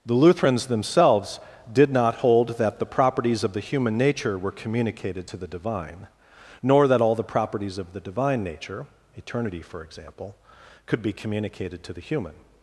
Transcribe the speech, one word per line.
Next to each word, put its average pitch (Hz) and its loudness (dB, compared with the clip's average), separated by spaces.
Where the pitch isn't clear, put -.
The 117 0
Lutherans 131 4
themselves 113 2
did 139 6
not 120 2
hold 117 4
that 107 0
the 113 -2
properties 120 0
of 107 -4
the 104 -6
human 117 -2
nature 127 0
were 92 -4
communicated 107 -6
to - -14
the 90 -10
divine, 87 -8
nor 139 6
that 127 4
all 113 4
the 110 -4
properties 101 -4
of 90 -10
the 98 -10
divine 120 -4
nature, 95 -10
eternity 107 -8
for 82 -14
example, 82 -16
could 113 -2
be 104 -4
communicated 101 -8
to - -14
the 87 -12
human 98 -8